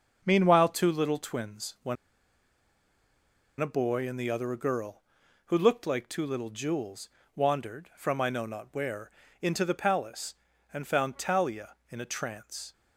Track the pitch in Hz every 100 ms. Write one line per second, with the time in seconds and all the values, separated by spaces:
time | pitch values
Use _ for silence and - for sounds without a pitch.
0 | _ _ - 196 180 170 165 - 175 156
1 | 151 151 - 127 107 104 - - 127 -
2 | _ _ _ _ _ _ _ _ _ _
3 | _ _ _ _ _ - 151 135 120 120
4 | 127 127 120 117 123 123 139 123 104 -
5 | _ _ _ _ _ 175 202 240 160 127
6 | - - 151 131 113 107 143 160 104 98
7 | - _ _ - 139 143 113 123 175 -
8 | - 139 127 123 113 107 123 143 139 107
9 | 113 _ - _ 175 170 175 170 196 190
10 | 110 - - - _ _ _ 147 143 147
11 | 135 131 - 190 165 107 101 - _ 120
12 | 123 - 127 107 - - - _ _